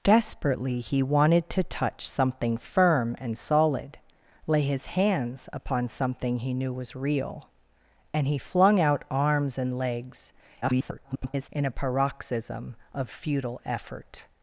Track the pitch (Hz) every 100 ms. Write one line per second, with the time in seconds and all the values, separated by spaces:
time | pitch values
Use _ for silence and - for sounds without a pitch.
0 | - 226 - - 147 107 127 123 120 139
1 | 131 143 151 170 170 - 180 - 123 -
2 | - - 262 - 117 113 - - 180 147
3 | 117 117 117 110 - 151 156 127 135 -
4 | _ _ _ _ - 156 139 135 - 180
5 | 208 175 120 131 - - - 127 123 -
6 | 131 127 123 120 127 127 131 127 123 131
7 | 139 147 - 147 - _ _ _ _ _
8 | _ 156 139 143 - 180 190 208 151 147
9 | - 135 147 147 143 131 127 127 127 120
10 | 127 - - _ - - 131 127 - -
11 | - 131 - 139 - - 143 - 135 131
12 | 139 - - 117 - 113 123 - - -
13 | 127 - 156 143 123 123 - 120 - 113
14 | - - - _